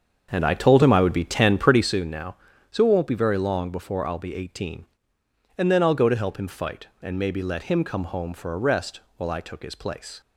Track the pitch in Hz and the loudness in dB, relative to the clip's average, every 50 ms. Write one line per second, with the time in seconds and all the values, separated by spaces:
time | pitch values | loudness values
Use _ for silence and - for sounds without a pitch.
0 | _ _ _ _ _ _ - 92 80 76 87 - - 123 131 135 151 135 107 92 | _ _ _ _ _ _ -4 -2 0 0 -2 2 6 6 8 8 8 6 6 6
1 | 92 90 85 90 85 - - - 117 104 101 95 - 139 131 117 104 - - 98 | 4 4 2 -2 -4 -4 0 2 4 4 4 4 4 4 4 4 2 2 -4 -4
2 | 87 78 78 78 80 92 - _ _ _ _ _ _ _ - - 226 233 208 185 | -4 -6 -8 -10 -10 -12 -14 _ _ _ _ _ _ _ 0 2 4 4 4 2
3 | 160 - 127 101 113 110 101 95 95 98 95 90 90 90 87 90 - - 101 92 | 2 0 -2 0 0 0 0 0 0 -2 -2 -2 -4 -6 -8 -10 -8 -6 -6 -4
4 | 69 80 85 82 92 90 73 - 92 87 _ - 104 82 82 - - _ _ _ | -4 -4 -6 -8 -8 -10 -10 -10 -10 -12 _ -10 -8 -8 -8 -12 -16 _ _ _
5 | _ _ _ _ _ _ _ _ _ _ _ - 180 180 185 180 175 165 156 131 | _ _ _ _ _ _ _ _ _ _ _ -2 0 2 2 4 4 2 4 4
6 | 123 117 120 110 110 95 - - 98 90 - - 87 80 - - - _ _ _ | 2 2 2 0 -2 -6 -4 -6 -10 -10 -8 -8 -8 -8 -8 -12 -18 _ _ _
7 | - 90 92 95 98 98 90 98 92 92 87 87 - - 175 170 160 - - 101 | -10 -8 -4 -2 -4 -2 -4 -4 -4 -4 -6 -6 -4 -4 -2 -2 -2 -4 -4 -6
8 | 87 85 - 92 85 85 85 - - 87 85 90 117 143 127 92 - - - - | -6 -6 -6 -6 -6 -8 -10 -10 -10 -8 -6 -2 0 0 0 -2 -4 -8 -16 -18
9 | _ _ _ _ 90 85 82 82 - - - - - - - _ - 101 87 - | _ _ _ _ -6 -6 -6 -8 -8 -12 -16 -14 -14 -16 -16 _ -8 -10 -10 -8
10 | - - - - _ _ _ | -14 -18 -20 -20 _ _ _